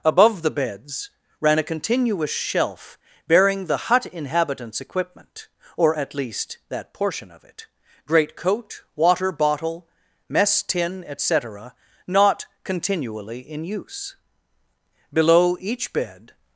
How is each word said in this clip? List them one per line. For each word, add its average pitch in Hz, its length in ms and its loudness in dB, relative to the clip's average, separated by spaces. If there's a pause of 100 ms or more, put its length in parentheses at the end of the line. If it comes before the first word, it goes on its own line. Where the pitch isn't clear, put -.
Above 175 380 6
the 147 100 0
beds 120 600 -8 (280)
ran 151 200 2
a 156 40 -2
continuous 190 680 -2
shelf, - 680 -6 (300)
bearing 196 400 4
the 147 180 -2
hut 247 220 2
inhabitants' 147 720 -4
equipment, - 680 -8 (300)
or 156 180 4
at 151 200 -4
least 131 440 -6 (120)
that 113 240 -8
portion 170 360 -4
of - 140 -20
it - 220 -20 (400)
great 156 300 2
coat, 214 460 -2 (140)
water 175 360 2
bottle, 156 560 -2 (420)
mess 180 320 2
tin, 180 440 -4
et 143 140 -12
cetera 120 540 -2 (340)
not 196 380 4 (180)
continually 123 760 -4
in 151 260 -8
use. - 500 -10 (960)
Below 165 480 4
each 220 340 -6
bed 110 400 -6 (220)